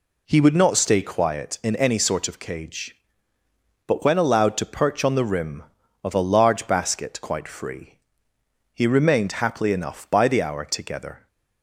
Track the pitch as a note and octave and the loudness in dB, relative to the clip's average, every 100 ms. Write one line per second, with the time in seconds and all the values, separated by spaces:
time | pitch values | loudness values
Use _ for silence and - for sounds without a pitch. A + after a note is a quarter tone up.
0 | _ _ _ D#3 D3 D#3 F#3 - - G#2 | _ _ _ 4 6 6 2 2 2 2
1 | - - E2 D2+ B1 - A2+ A2 C3 A2 | 2 -2 -2 -2 -8 -6 -4 0 0 0
2 | - F#2 - - - E2 D#2+ - - _ | 0 -2 -4 -10 -10 -10 -10 -12 -14 _
3 | _ _ _ _ _ _ _ _ - G#2+ | _ _ _ _ _ _ _ _ -4 0
4 | C#3+ F3 D#3+ A2+ G#2+ G#2 A2+ - D3 - | 2 2 2 4 2 0 -8 -2 -2 0
5 | C3+ C3+ A#2 F#2 D#2 C#2+ - _ _ _ | -2 0 -2 -2 -4 -10 -16 _ _ _
6 | F#2+ G2 F#2 G#2 A2+ G#2+ - F2+ F2 - | -4 -2 2 4 4 2 -2 -2 -2 -6
7 | - - - D#2 D2 - C2+ C2 - _ | -8 -12 -8 -8 -8 -12 -10 -12 -18 _
8 | _ _ _ _ _ _ _ - A#2 C3+ | _ _ _ _ _ _ _ -2 2 4
9 | D#3 C3 G2 - A#2 - G#2+ F#2+ D#2 - | 4 2 0 -2 -4 -2 -2 -2 -4 -12
10 | - G2+ B2 B2 D#2+ D2 D2+ - E2+ C#2+ | 0 2 2 0 -2 -8 -8 -10 -8 -12
11 | D2+ - _ _ _ _ | -12 -18 _ _ _ _